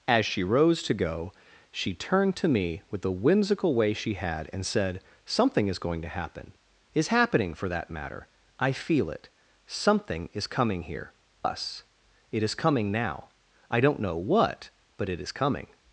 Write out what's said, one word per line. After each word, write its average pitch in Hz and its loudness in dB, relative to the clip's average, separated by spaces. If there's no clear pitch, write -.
As 117 4
she - -2
rose 151 4
to - 0
go 85 -2
she - -4
turned 190 0
to - 0
me 90 0
with 98 -6
the 95 0
whimsical 190 2
way 110 4
she 104 -4
had, 82 -4
and 95 -6
said: 95 -2
"Something 131 2
is 92 -2
going 85 -2
to 82 -8
happen, - -10
is 156 0
happening, 170 2
for 98 -6
that 85 -6
matter. 76 -10
I 131 0
feel 120 0
it. - -12
Something 196 0
is 104 -6
coming 107 0
here, 76 -10
us. - -6
It 107 0
is 107 0
coming 120 0
now. 107 -4
I 117 4
don't 143 4
know 92 -2
what, 117 0
but 98 -4
it 87 -4
is 78 -8
coming." 131 -2